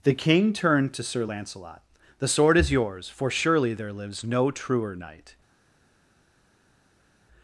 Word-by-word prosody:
The 140 -2 +4
King 165 +10 +4
turned 150 -10 +1
to 120 - -8
Sir 120 -1 -4
Lancelot. 100 -5 -11 0.4
"The 135 - -2
sword 150 +5 +5
is 175 - +4
yours, 100 -9 -2
for 135 -1 -4
surely 150 -3 +1
there 110 -1 -9
lives 100 0 -11
no 125 +4 0
truer 120 -7 -4
knight." 85 -3 -18
120 Hz, 135 wpm, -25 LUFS, 100-140 Hz, 0.4 s, sword